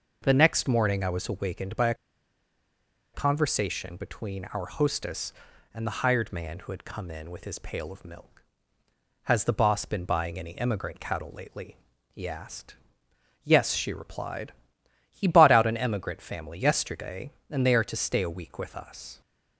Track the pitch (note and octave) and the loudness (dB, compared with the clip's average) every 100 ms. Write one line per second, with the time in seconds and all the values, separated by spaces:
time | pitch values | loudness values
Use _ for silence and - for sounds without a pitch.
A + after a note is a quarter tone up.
0 | _ _ C3+ C3 D#3+ - - A#2 G#2+ G2 | _ _ 4 6 6 4 2 4 4 2
1 | F#2 F2+ - G2+ G2 E2+ F#2+ G2+ A#2+ A#2 | 0 -2 -4 -4 -4 -4 -6 0 0 0
2 | _ _ _ _ _ _ _ _ _ _ | _ _ _ _ _ _ _ _ _ _
3 | _ - C#3+ D3 D3 - G2 - - F2+ | _ -2 0 2 0 0 -2 -4 -8 -10
4 | F#2 - G#2+ G2 F#2 G#2 F2+ - D3 - | -10 -6 -6 -6 -6 -6 -6 0 0 2
5 | F2+ - - - - - _ A2 A2+ - | -6 -6 -10 -12 -20 -20 _ -6 -4 0
6 | B2+ B2 A2 F2+ E2 F2+ - F#2+ - - | 2 2 0 -4 -6 -10 -8 -10 -8 -8
7 | F2+ D#2+ D#2+ F2 G2+ - - F2 D#2 F#2+ | -8 -8 -8 -10 -10 -10 -6 -6 -8 -10
8 | - E2 - _ _ _ _ _ _ _ | -14 -16 -18 _ _ _ _ _ _ _
9 | _ _ - A#2 - A2+ G#2+ G#2 - G2+ | _ _ 0 2 2 4 4 4 -2 -4
10 | F2+ E2+ E2+ F2 E2+ E2+ B2 G#2 E2 E2 | 0 -2 0 -6 -8 -2 -2 0 -4 -8
11 | - E2+ E2 - - - F#2 - _ _ | -4 -4 -4 -12 -12 -10 -12 -14 _ _
12 | _ - F2+ D#2+ F#2+ - - - _ _ | _ -8 -8 -8 -10 -16 -16 -20 _ _
13 | _ _ _ _ D3 D3+ - - - F2 | _ _ _ _ 4 4 4 -4 -4 -6
14 | - - G2 F2 B2+ - _ _ _ _ | -10 -8 -6 -8 -10 -16 _ _ _ _
15 | _ _ F#3+ F3 D3+ A#2+ A2+ A2+ A#2+ G2+ | _ _ 6 10 10 10 6 0 -2 -2
16 | F2+ E2+ - F2 D2+ F2 C3 - - D#2+ | -4 -10 -8 -8 -8 0 0 0 -4 -6
17 | - F#2 G#2+ _ _ C#3+ B2+ A#2+ G#2+ A2 | -8 -8 -10 _ _ 0 4 4 2 -4
18 | - A2 F2+ F2 E2+ - - - - - | -2 0 0 -4 -10 -10 -8 -10 -14 -16
19 | - - _ _ _ | -16 -18 _ _ _